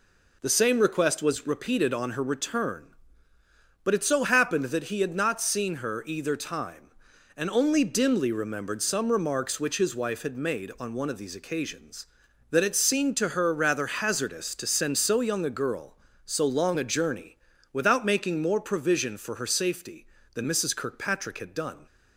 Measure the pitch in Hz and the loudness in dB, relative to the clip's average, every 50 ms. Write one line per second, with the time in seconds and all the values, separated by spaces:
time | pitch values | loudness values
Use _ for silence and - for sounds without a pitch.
0 | _ _ _ _ _ _ _ _ - 131 - - 220 240 247 233 214 185 - - | _ _ _ _ _ _ _ _ -2 0 4 4 6 4 6 6 4 4 4 4
1 | 170 156 - - 151 151 139 - - 147 147 - - - 254 240 156 127 123 117 | 4 4 2 4 2 2 2 2 -2 -4 -4 -4 -2 -2 2 2 2 2 2 0
2 | 123 123 117 135 135 131 143 135 - - - 233 226 135 95 80 82 - - - | -2 -2 -2 -2 -2 -2 -2 -4 -4 -4 -2 -2 -2 -2 -4 -8 -12 -20 -20 -20
3 | - - - - _ _ _ _ _ _ _ _ _ _ _ _ _ 190 202 202 | -20 -20 -20 -20 _ _ _ _ _ _ _ _ _ _ _ _ _ 2 2 2
4 | - - 294 285 247 190 247 254 - - 175 147 135 123 151 165 156 - 208 202 | 2 2 2 2 4 6 6 6 6 4 2 0 0 0 -2 -4 -2 -2 -2 -2
5 | 190 180 165 185 202 226 226 226 - - - 208 202 190 170 131 123 113 107 117 | -2 0 0 0 0 0 0 0 -2 -2 0 0 -2 -2 -4 -4 -4 -4 -4 -4
6 | - 151 160 156 143 147 143 - - - 170 160 120 87 82 76 - - _ - | -6 -6 -6 -4 -2 -2 -2 -2 -4 -6 -4 -6 -6 -6 -10 -16 -20 -20 _ -20
7 | - - _ - _ _ _ - 151 190 202 233 277 302 302 311 269 165 - 220 | -20 -20 _ -20 _ _ _ -6 -6 0 2 2 4 4 4 4 2 2 2 2
8 | 254 269 254 196 139 120 110 107 107 107 107 104 101 95 107 107 - - 190 202 | 4 4 4 4 2 0 0 -2 -2 -4 -4 -6 -4 -4 -4 -4 -2 -2 -2 -2
9 | 226 233 233 214 170 147 139 131 131 - - - 147 147 - - 190 160 117 123 | 0 2 2 2 2 0 0 -2 -2 -4 -4 -2 -2 -2 0 0 0 0 0 -4
10 | 120 120 117 - - 147 127 127 147 165 156 104 95 95 - - 127 117 113 123 | -2 -2 -4 -4 -6 -8 -6 -4 -2 -2 -2 -4 -6 -10 -10 -8 -8 -6 -4 -4
11 | 139 147 123 95 101 92 87 95 - - 165 165 143 - - - - 76 - - | -4 -4 -4 -6 -8 -10 -10 -12 -8 -6 -6 -4 -4 -6 -8 -14 -18 -18 -16 -16
12 | - _ _ _ _ _ _ _ _ _ 151 165 185 202 202 - - - 262 277 | -18 _ _ _ _ _ _ _ _ _ 2 2 2 4 0 2 2 2 2 2
13 | 285 277 233 - 214 170 147 180 175 170 160 151 156 151 147 147 143 127 - - | 2 2 2 0 0 0 0 2 2 2 2 2 2 2 2 2 0 -4 -4 -2
14 | 214 214 196 - 139 110 170 80 - - - - - - - - 165 147 139 - | 0 0 0 0 -2 -4 -4 -8 -10 -10 -8 -6 -4 -2 0 0 0 0 2 0
15 | - - 214 240 254 214 208 196 175 143 117 127 139 131 110 87 73 67 - _ | 2 2 2 2 2 0 0 0 -2 -2 -2 -2 -2 -2 -2 -4 -8 -14 -20 _
16 | - - _ _ _ - - - 156 139 127 143 170 180 180 156 131 117 - 147 | -20 -20 _ _ _ -6 0 2 2 4 4 4 2 4 2 0 -2 0 0 0
17 | 165 160 123 92 80 - - _ _ _ _ _ _ _ - 135 135 208 240 254 | 0 0 -2 -4 -8 -16 -20 _ _ _ _ _ _ _ -6 0 4 4 4 4
18 | 226 202 208 196 - 190 170 156 156 165 202 214 208 - 202 170 131 165 180 151 | 4 0 0 0 0 -2 -2 0 0 0 0 0 0 -2 -4 0 2 2 2 2
19 | 131 120 104 98 - - 110 110 123 113 - - 185 180 170 - - - - - | 0 -4 -6 -8 -8 -10 -8 -6 -4 -2 0 0 0 0 -2 -4 -10 -16 -16 -16
20 | - - - - _ _ _ 113 117 139 165 - - - - - - 120 - - | -20 -20 -20 -20 _ _ _ -6 -4 -2 -2 0 0 0 -2 -4 -6 -8 -8 -6
21 | - 196 196 190 - 113 - - 110 90 - 160 160 131 82 76 73 _ _ _ | -4 -2 -2 -2 -4 -10 -10 -10 -12 -8 -8 -8 -8 -8 -10 -12 -20 _ _ _
22 | _ _ _ | _ _ _